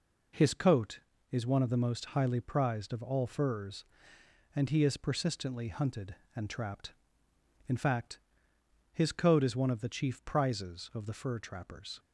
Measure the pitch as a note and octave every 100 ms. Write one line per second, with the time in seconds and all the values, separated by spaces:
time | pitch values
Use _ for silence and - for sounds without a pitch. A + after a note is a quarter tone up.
0 | _ _ _ - D3 - F#3+ C#3 G#2 -
1 | _ _ _ B2+ A#2 C3+ B2+ B2 A#2+ A#2
2 | - C#3+ C3 B2 - D3 B2+ A2 G2+ A#2
3 | A#2 C3+ B2 - C#3 A2 G2 G2+ - _
4 | - - - _ _ D3 C#3 D#3 D3 -
5 | - C3+ E3+ - C3 A#2+ A#2 - C#3 A#2
6 | F#2+ - _ - G#2+ - G#2+ G2 - -
7 | _ _ _ _ _ _ - B2+ D3 A#2+
8 | - - _ _ _ _ _ _ _ -
9 | D#3 - F3 D#3+ C3 B2+ C3 A#2+ - -
10 | C#3 - - D3+ C3+ G#2+ F#2 E2+ - A#2
11 | G#2 G#2+ C3 A#2 - F#2 - F2 - -
12 | _